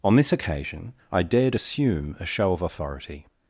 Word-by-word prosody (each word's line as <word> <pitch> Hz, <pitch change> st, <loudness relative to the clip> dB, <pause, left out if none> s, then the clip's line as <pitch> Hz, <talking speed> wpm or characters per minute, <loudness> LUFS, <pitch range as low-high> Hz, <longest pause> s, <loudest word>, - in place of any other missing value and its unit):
On 100 Hz, +3 st, +6 dB
this 145 Hz, +4 st, +6 dB
occasion 100 Hz, -, -4 dB, 0.2 s
I 90 Hz, -2 st, +3 dB
dared 125 Hz, +8 st, +3 dB
assume 90 Hz, -, 0 dB
a -, -, -8 dB
show 95 Hz, -2 st, +1 dB
of 90 Hz, -1 st, -2 dB
authority. 75 Hz, -3 st, -7 dB
90 Hz, 170 wpm, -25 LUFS, 75-120 Hz, 0.2 s, On